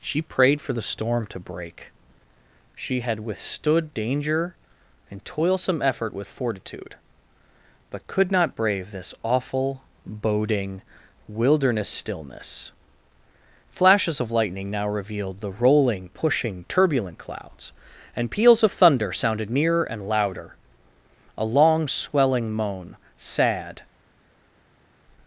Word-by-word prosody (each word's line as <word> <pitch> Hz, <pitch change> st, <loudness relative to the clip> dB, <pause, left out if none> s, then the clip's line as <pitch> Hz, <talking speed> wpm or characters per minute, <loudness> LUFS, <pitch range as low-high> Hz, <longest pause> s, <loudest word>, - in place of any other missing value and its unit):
She 150 Hz, -, -2 dB
prayed 140 Hz, -1 st, +3 dB
for -, -, -4 dB
the 120 Hz, -, -4 dB
storm 115 Hz, +2 st, -2 dB
to 95 Hz, -, -10 dB
break. 85 Hz, -1 st, -12 dB, 0.8 s
She 125 Hz, -1 st, -4 dB
had 115 Hz, -3 st, -4 dB
withstood 150 Hz, +8 st, -1 dB
danger 150 Hz, +9 st, -2 dB, 0.6 s
and 100 Hz, 0 st, -13 dB
toilsome 180 Hz, +1 st, 0 dB
effort 120 Hz, -5 st, -1 dB
with 100 Hz, 0 st, -8 dB
fortitude; 115 Hz, -6 st, -8 dB, 1.0 s
but -, -, -11 dB
could 195 Hz, 0 st, +1 dB
not 175 Hz, -6 st, +2 dB
brave 105 Hz, -3 st, -2 dB
this 95 Hz, -2 st, -6 dB
awful, 130 Hz, +3 st, -2 dB, 0.2 s
boding, 105 Hz, -2 st, -3 dB, 0.5 s
wilderness 120 Hz, -1 st, +1 dB
stillness. 70 Hz, -5 st, -4 dB, 1.0 s
Flashes 185 Hz, -5 st, +5 dB
of 120 Hz, -2 st, -3 dB
lightning 100 Hz, -4 st, -1 dB
now 105 Hz, 0 st, -2 dB
revealed 100 Hz, -2 st, -5 dB
the 100 Hz, -3 st, -7 dB
rolling, 120 Hz, -5 st, +3 dB
pushing, 115 Hz, -, -2 dB
turbulent 135 Hz, -, +1 dB
clouds, -, -, -11 dB, 0.4 s
and 120 Hz, -1 st, -3 dB
peals 230 Hz, +1 st, +6 dB
of 215 Hz, -, +6 dB
thunder 140 Hz, -, +5 dB
sounded 110 Hz, -1 st, 0 dB
nearer 165 Hz, +6 st, +2 dB
and 105 Hz, -8 st, -8 dB
louder. 105 Hz, -3 st, -2 dB, 0.8 s
A -, -, -2 dB
long 155 Hz, +6 st, +4 dB
swelling 130 Hz, -5 st, +3 dB
moan, 100 Hz, -5 st, -5 dB, 0.2 s
sad -, -, +1 dB
115 Hz, 115 wpm, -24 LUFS, 105-150 Hz, 1.0 s, peals